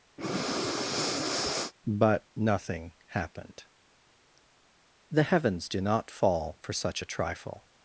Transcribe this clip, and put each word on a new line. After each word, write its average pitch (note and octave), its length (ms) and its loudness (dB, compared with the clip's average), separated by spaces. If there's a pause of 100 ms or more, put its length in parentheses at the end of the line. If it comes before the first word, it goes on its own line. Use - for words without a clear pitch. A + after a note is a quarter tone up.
(1900)
But G#2+ 380 4 (100)
nothing F#2+ 580 0 (140)
happened. - 580 -8 (1500)
The D3+ 140 6
heavens B2 440 2
do G2 120 -2
not G#2+ 320 0
fall E2 500 2
for G#2+ 100 -8
such - 300 -4
a F2+ 60 -8
trifle. - 600 -6 (160)